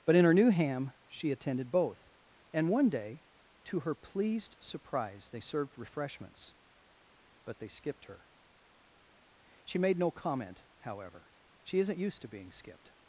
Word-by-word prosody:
But 160 - +7
in 175 0 +10
her 165 - +9
new 210 +7 +9
ham 135 - +2
she 155 - -3
attended 130 -2 -3
both, 180 - +1 0.4
and 160 +1 +2
one 250 +6 +6
day, 115 - -6 0.4
to 180 -4 -3
her 160 -1 -2
pleased 210 +7 -3
surprise, 105 - -6
they 120 - -10
served 145 +3 -4
refreshments. 140 +4 -9 0.9
But - - -11
they - - -10
skipped - - -8
her. - - -19 1.4
She - - -3
made 185 0 +3
no 175 -2 +3
comment, 105 -12 -5 0.2
however; - - -12 0.3
she 185 - 0
isn't 195 -2 +1
used 195 +1 -3
to 130 - -11
being 95 -4 -15
skipped. - - -16
155 Hz, 150 wpm, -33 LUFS, 130-185 Hz, 1.4 s, in